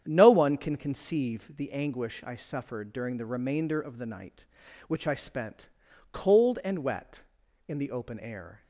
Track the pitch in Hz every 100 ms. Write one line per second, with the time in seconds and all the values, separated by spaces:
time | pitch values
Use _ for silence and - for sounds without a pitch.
0 | - 156 226 208 143 143 156 143 147 131
1 | - 160 123 113 - 147 143 139 147 123
2 | 113 - - 120 - 135 - 113 104 127
3 | 123 123 113 123 127 147 160 156 143 120
4 | 117 95 95 - - _ - - - 160
5 | 156 135 - 131 110 - - _ _ -
6 | - - - 208 240 233 190 185 131 101
7 | - - _ _ _ _ - 147 143 123
8 | 113 113 113 104 85 107